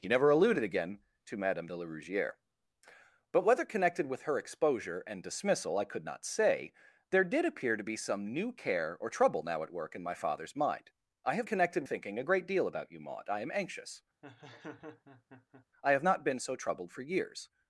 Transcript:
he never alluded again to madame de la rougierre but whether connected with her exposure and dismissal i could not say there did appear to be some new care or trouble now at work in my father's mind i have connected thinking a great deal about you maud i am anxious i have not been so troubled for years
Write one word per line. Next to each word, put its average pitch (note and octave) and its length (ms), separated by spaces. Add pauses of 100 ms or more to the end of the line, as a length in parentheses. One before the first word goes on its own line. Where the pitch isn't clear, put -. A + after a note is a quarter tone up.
he G2 60
never B2+ 240
alluded E3+ 320
again F#2 380 (240)
to A#2+ 120
madame F#2 300
de F2 100
la F2 100
rougierre D#2+ 520 (960)
but F3 100
whether B3+ 220
connected F3 420
with C3 160
her C#3 160
exposure G2+ 680
and G2 160
dismissal F#2 560
i G2+ 80
could E2+ 200
not D2 200
say E2+ 480 (380)
there F#3+ 140
did C4+ 200
appear B2 300
to G#2 80
be A2 140
some G2+ 360
new G3+ 200
care E2+ 460
or A2+ 100
trouble G2 340
now D#2+ 180
at D#2 100
work D#2+ 240
in F2+ 80
my F2 120
father's D#2 400
mind C3 360 (340)
i C3 100
have A3 140
connected F3+ 420
thinking G2+ 340
a C3+ 100
great F#3 180
deal F#3 220
about E2 240
you E2 80
maud C#2 300
i G#2 100
am E3 100
anxious - 520 (1800)
i C#3+ 100
have C#3 100
not F#3 200
been C3+ 160
so C3 160
troubled F2+ 360
for - 100
years D3 480 (200)